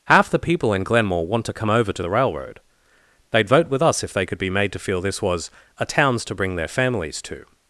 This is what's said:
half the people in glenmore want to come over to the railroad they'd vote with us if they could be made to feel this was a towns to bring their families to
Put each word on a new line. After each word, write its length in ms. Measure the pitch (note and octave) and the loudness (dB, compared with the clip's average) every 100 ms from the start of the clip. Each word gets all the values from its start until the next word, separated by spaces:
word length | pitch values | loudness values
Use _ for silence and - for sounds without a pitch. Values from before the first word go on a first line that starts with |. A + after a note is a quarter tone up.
half 240 | - E3+ - | 6 4 6
the 100 | E3 | -2
people 340 | - E3+ A#2 | 0 0 0
in 100 | F#2+ | 0
glenmore 440 | F#2+ A#2 G#2 F2 E2 | 2 2 2 -2 0
want 180 | A2+ | -2
to 80 | G#2+ | -2
come 160 | - G#2+ | -4 2
over 240 | A2+ G2+ | 2 2
to 100 | F2+ | -2
the 100 | F2 | -2
railroad 500 | G#2+ C3 D2+ B1+ - _ _ _ _ _ _ _ | 0 0 -2 -10 -16 _ _ _ _ _ _ _
they'd 180 | A2 G2+ | 0 4
vote 180 | C#3 E3+ | 4 4
with 140 | C3+ | 2
us 220 | D#3+ A2+ | 2 0
if 100 | F#2 | -4
they 120 | G2+ | -4
could 140 | F#2 G2+ | -4 -2
be 120 | F#2+ | -2
made 220 | F#2+ G2+ | 0 -2
to 60 | F#2+ | -2
feel 220 | - F#2 | -4 -2
this 220 | G2 - | -2 -2
was 280 | G2+ F2 - - _ - | -2 -2 -6 -16 _ -8
a 80 | A#2 | -2
towns 380 | - C#3+ A#2 - | 2 2 2 -4
to 80 | |
bring 220 | G2 F#2+ F2+ | -4 -2 -2
their 120 | D#2 | -4
families 520 | - B2+ A2+ D#2 - | 0 0 0 -4 -8
to 220 | - C#2+ - _ | -12 -14 -16 _